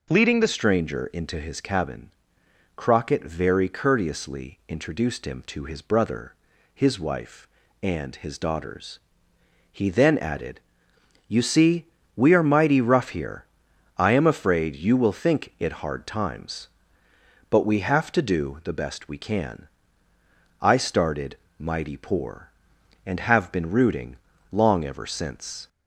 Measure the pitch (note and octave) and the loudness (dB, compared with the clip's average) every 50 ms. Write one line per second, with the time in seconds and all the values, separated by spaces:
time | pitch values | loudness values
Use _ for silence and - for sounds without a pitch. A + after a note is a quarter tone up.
0 | _ _ D#3+ G#3 A#3 A#3 A#3+ A#3 A3 G#3+ - - - G#2+ F#2+ F2+ E2 D2 C#2+ B1+ | _ _ 4 4 4 4 4 2 2 0 -2 0 2 2 2 2 0 -2 -6 -6
1 | B1+ - - E2+ E2 - - D#2+ D2 E2+ D#2 - - - G2 F#2 E2+ C2+ A#1+ A1+ | -8 -6 -8 -8 -8 -6 -8 -8 -8 -10 -12 -12 -8 -4 -2 -2 -2 -4 -8 -14
2 | A1+ - _ _ _ _ _ _ _ _ _ _ _ _ _ - - - A#2 A#2 | -16 -20 _ _ _ _ _ _ _ _ _ _ _ _ _ -6 2 4 4 4
3 | A#2 - D3 - - E2 E2+ E2 F2+ F2+ F#2 F#2+ F#2+ F#2 - - - C#3 C3+ A#2+ | 4 0 -2 -2 -2 -10 -4 0 2 2 4 2 0 -2 -4 -2 0 0 2 2
4 | F#2 D2+ C#2+ - - - C2+ C#2 C2 C2 - _ _ - E2+ D#2+ - - D#2+ D#2+ | 0 -4 -4 -8 -10 -10 -10 -10 -12 -14 -18 _ _ -10 -10 -10 -8 -10 -4 -2
5 | A#2 B2 B2 - - D2+ C2+ B1+ - - - D#2 C#2 C2+ C#2+ C#2+ - _ G#2 A2+ | -2 -2 -2 -6 -10 -10 -10 -10 -12 -12 -12 -12 -10 -10 -12 -14 -2 _ 2 2
6 | G#2+ D#2+ C2+ A1 A1 - _ _ _ _ _ _ _ _ _ - C#3 C3+ A#2+ G2 | 2 0 -4 -10 -10 -16 _ _ _ _ _ _ _ _ _ 0 0 0 2 0
7 | D#2 D2+ C#2 B1 A#1 - - - - _ _ _ _ _ _ _ - G2 F2 D#2 | -4 -4 -4 -4 -6 -12 -20 -20 -20 _ _ _ _ _ _ _ -4 -2 -2 -2
8 | C#2+ C2 - - - D#2+ C#2 - - E2 D#2+ D#2 C2+ A1 - - - - - - | -6 -8 -12 -12 -12 -12 -8 -4 -4 -2 -2 -4 -6 -10 -14 -16 -18 -18 -20 -20
9 | _ _ _ _ _ _ _ _ _ _ _ _ _ _ _ - G2+ G2 E2 G2+ | _ _ _ _ _ _ _ _ _ _ _ _ _ _ _ -2 -2 0 4 6
10 | C3+ D#3 D#3 - - D#2 D2 C2 A#1+ B1+ - - _ _ _ _ _ _ _ _ | 6 6 4 2 -2 -4 -6 -6 -8 -12 -14 -16 _ _ _ _ _ _ _ _
11 | _ _ _ _ _ _ G2+ A#2 A#2+ - - D#3 D#3+ E3 E3+ E3+ - _ _ _ | _ _ _ _ _ _ 0 0 0 4 4 6 6 6 4 0 -6 _ _ _
12 | _ _ _ G#2 A#2 D3+ F3+ F3+ D#3+ D3 C#3+ D3+ D#3+ D3+ C#3 C3+ A#2 A2+ C3 B2+ | _ _ _ 2 4 6 6 6 4 4 4 4 4 4 4 4 4 4 4 2
13 | - - - F2 C#2 G#1 G1+ - - _ _ _ _ _ _ _ _ _ _ - | 2 -2 -8 -8 -8 -8 -10 -14 -18 _ _ _ _ _ _ _ _ _ _ 2
14 | F2+ G2 A#2 C3+ D#3+ E3 D3 - - G2 F2 E2 D#2+ D#2+ C#2+ C#2 D#2+ G#2 B2+ B2+ | 4 4 4 6 4 4 2 2 0 2 2 2 0 -2 -4 -2 2 2 4 4
15 | A#2+ G#2+ F#2+ - - E3+ D#3+ - - - _ _ - D#2+ - - - D2+ C2+ A#1+ | 4 2 2 2 0 0 0 0 -2 -10 _ _ -6 -4 -4 -6 -6 -6 -6 -6
16 | - - - A2 G#2 D#2+ A#1 G1+ G1+ - - - - _ _ _ _ _ _ _ | -8 -6 -4 -4 -4 -4 -4 -8 -12 -14 -14 -14 -16 _ _ _ _ _ _ _
17 | _ _ _ _ _ _ _ _ _ _ - G#2+ D#2+ G#2+ G#2+ G#2 F#2 - C#3 D#3 | _ _ _ _ _ _ _ _ _ _ 4 4 4 4 0 0 2 2 0 0
18 | D#3 - - F3+ D3+ G#2+ F#2+ D#2 C#2+ C#2 C#2 D#2 _ - E2+ C#2+ D#2 C#2+ - - | 0 0 -2 -2 0 0 0 0 0 -4 -8 -10 _ -8 -6 -6 -6 -8 -8 -12
19 | - - D2 C#2+ - - G#2+ G2 D2+ B1 G#1+ - - _ _ _ _ _ _ _ | -12 -12 -12 -12 -6 -4 -4 -4 -4 -6 -10 -14 -18 _ _ _ _ _ _ _
20 | _ _ _ _ _ _ _ _ _ _ _ _ - G2 A#2+ B2+ - - - G#2 | _ _ _ _ _ _ _ _ _ _ _ _ 4 4 4 4 2 0 0 2
21 | F2 D#2+ D2+ D2 C#2+ C2+ - _ _ _ _ _ D#2+ D#2+ D#2+ D#2+ D#2 D2+ C#2+ - | 2 2 -2 -4 -6 -8 -10 _ _ _ _ _ -6 -4 -4 -4 -4 -6 -10 -14
22 | - - G2+ E2+ C2 A1+ G1+ - - _ _ _ _ _ _ _ _ _ _ _ | -4 -4 -2 -2 -2 -6 -10 -14 -20 _ _ _ _ _ _ _ _ _ _ _
23 | _ G2 F#2 F2 - A#2+ A#2+ A2 F#2 - - F2+ E2 E2 F#2+ B2 C3 A2 E2 C2+ | _ -6 -6 -4 2 2 2 2 2 -2 -6 -6 -4 0 2 2 2 2 2 -2
24 | B1 B1 B1+ _ _ _ _ _ _ _ - G2 A2 A2 G2+ F2 D2+ C#2 C2+ - | -8 -12 -16 _ _ _ _ _ _ _ 0 2 4 4 4 2 0 -6 -8 -10
25 | A1 - - - F2 C#2+ A#1+ - - - - - - _ _ _ _ | -12 -12 -8 -6 -6 -8 -8 -12 -14 -14 -14 -14 -16 _ _ _ _